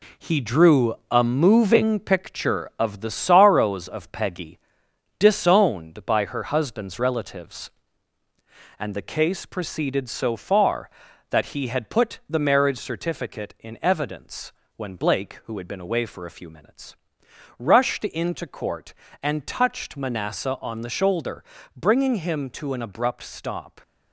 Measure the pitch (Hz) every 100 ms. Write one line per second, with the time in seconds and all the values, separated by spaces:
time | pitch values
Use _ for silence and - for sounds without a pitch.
0 | - - - 156 107 127 170 143 117 110
1 | _ 120 120 127 170 226 214 226 220 214
2 | - 185 - - 135 95 78 - 113 101
3 | 110 - - 180 208 160 107 98 90 98
4 | - - 104 90 80 82 _ _ _ _
5 | _ _ 208 - 175 196 180 95 82 95
6 | - 107 101 120 104 151 139 113 98 -
7 | 127 123 - 95 82 - - _ _ _
8 | _ _ _ _ _ - - _ 107 101
9 | - 156 160 190 - - 170 - 143 135
10 | 127 - 123 117 - 208 175 65 - _
11 | - _ _ 113 - 147 123 123 110 226
12 | 240 - - 156 147 139 143 127 - 113
13 | 165 156 120 - 104 - 113 113 170 175
14 | 113 82 - - - _ _ - 104 92
15 | 165 117 101 - - 107 90 98 90 117
16 | 113 - 87 - 85 80 - - - _
17 | _ _ _ - - _ 127 226 262 -
18 | 214 160 170 170 170 - 107 82 - -
19 | - - 147 151 - - 247 - - 143
20 | 135 117 104 98 135 131 123 113 120 -
21 | 196 180 113 76 _ - - 127 160 247
22 | 269 226 160 151 135 - 143 127 113 104
23 | 120 - - - 127 98 73 - _ _
24 | _